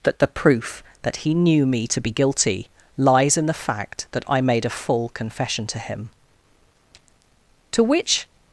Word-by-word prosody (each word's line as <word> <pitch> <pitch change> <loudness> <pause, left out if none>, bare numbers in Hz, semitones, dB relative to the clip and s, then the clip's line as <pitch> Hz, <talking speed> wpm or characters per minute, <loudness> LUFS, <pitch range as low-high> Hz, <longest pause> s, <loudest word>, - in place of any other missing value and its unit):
"That - - +1
the - - +4
proof - - +1 0.2
that - - -3
he 155 0 -1
knew 165 -4 +4
me 120 -3 0
to 120 - -1
be 115 - -3
guilty 135 +4 +1 0.3
lies 135 +2 +5
in 160 -1 0
the 160 - -3
fact - - -6
that - - -4
I 140 -2 +2
made 120 -3 +1
a 120 - -3
full 115 0 -2
confession 115 -1 -5
to 115 - -5
him. 110 -1 -10 1.6
"To 230 - +5
which 305 - +2
130 Hz, 170 wpm, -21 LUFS, 115-155 Hz, 1.6 s, lies